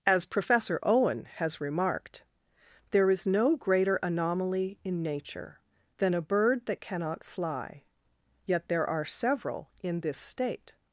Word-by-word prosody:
As 185 -2 +6
Professor 215 +5 +2
Owen 245 +4 +3
has 160 -2 -3
remarked, 165 +6 -2 0.7
there 195 -3 +5
is 190 0 0
no 220 +11 +4
greater 190 -6 +3
anomaly 185 +3 -1
in 180 -3 -2
nature 145 -2 -7 0.4
than 190 -2 +2
a 170 -3 -2
bird 235 +6 +3
that - - -3
cannot 170 -4 -5
fly; 150 -5 -6 0.6
yet 175 -2 -1
there 170 -2 +1
are 155 -2 -1
several 250 - -2
in 175 -3 -3
this 155 -5 -4
state. 255 -1 -5
185 Hz, 135 wpm, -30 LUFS, 165-200 Hz, 0.7 s, As